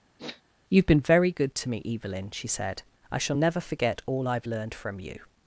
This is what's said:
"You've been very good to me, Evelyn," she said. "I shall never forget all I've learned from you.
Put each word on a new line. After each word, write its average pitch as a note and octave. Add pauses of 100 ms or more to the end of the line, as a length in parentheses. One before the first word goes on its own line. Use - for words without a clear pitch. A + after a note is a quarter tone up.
(680)
"You've F#3+
been D3+
very F3
good C3+
to -
me, A2
Evelyn," G2
she -
said. G2 (280)
"I B2+
shall C#3
never E3
forget A#2
all C3
I've B2
learned A2+
from G2
you. D2+ (280)